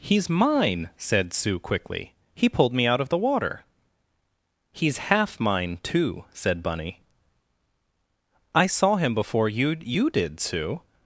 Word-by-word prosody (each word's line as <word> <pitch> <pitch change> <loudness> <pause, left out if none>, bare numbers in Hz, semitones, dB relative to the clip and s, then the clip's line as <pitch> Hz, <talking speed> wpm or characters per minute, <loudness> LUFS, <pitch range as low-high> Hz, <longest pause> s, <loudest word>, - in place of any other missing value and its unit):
"He's 205 -3 +2
mine," 170 - +2
said 95 0 0
Sue 95 0 0
quickly. - - -6 0.2
"He 240 - +3
pulled 125 - +2
me 125 -1 +3
out 120 +2 +3
of 135 - -4
the 170 +1 0
water." 270 +4 -1 1.1
"He's 155 +3 -1
half 210 0 +3
mine, 90 -6 -1
too," 170 0 -1
said 85 -1 -2
Bunny. 85 +2 -6 1.5
"I - - +7
saw 195 +2 +4
him 160 - +1
before 110 +1 0
you 135 +9 0
you 190 - 0
did, - - -2
Sue. - - -3
125 Hz, 140 wpm, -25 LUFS, -, 1.5 s, I